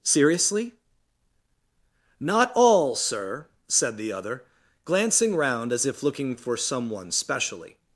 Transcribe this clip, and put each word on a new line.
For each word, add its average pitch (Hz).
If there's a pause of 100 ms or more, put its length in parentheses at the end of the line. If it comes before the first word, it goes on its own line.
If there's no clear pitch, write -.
"Seriously?" 175 (1400)
"Not 220
all, 208
sir," 110 (200)
said 117
the 107
other, 101 (420)
glancing 214
round 123
as 120
if -
looking 139
for 117
some 123
one 95
specially. - (180)